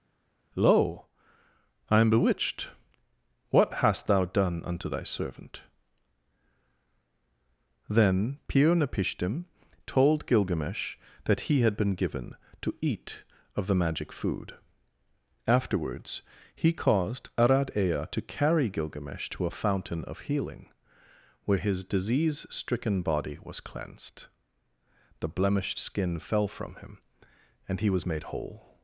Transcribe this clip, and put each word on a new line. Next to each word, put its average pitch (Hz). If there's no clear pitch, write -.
Lo! 104
I 107
am 113
bewitched. 135
What 180
hast -
thou 98
done 90
unto 85
thy 67
servant?" -
Then 107
Pir 151
napishtim 131
told 147
Gilgamesh 92
that 104
he 143
had 113
been 101
given 71
to -
eat -
of 95
the 98
magic 82
food. 64
Afterwards 85
he 165
caused 110
Arad 135
Ea 85
to -
carry 151
Gilgamesh 78
to 90
a 82
fountain 95
of -
healing, 123
where 98
his 92
disease 127
stricken 104
body 76
was -
cleansed. -
The 87
blemished 98
skin 87
fell 104
from 90
him, 98
and 92
he 107
was 92
made 78
whole. -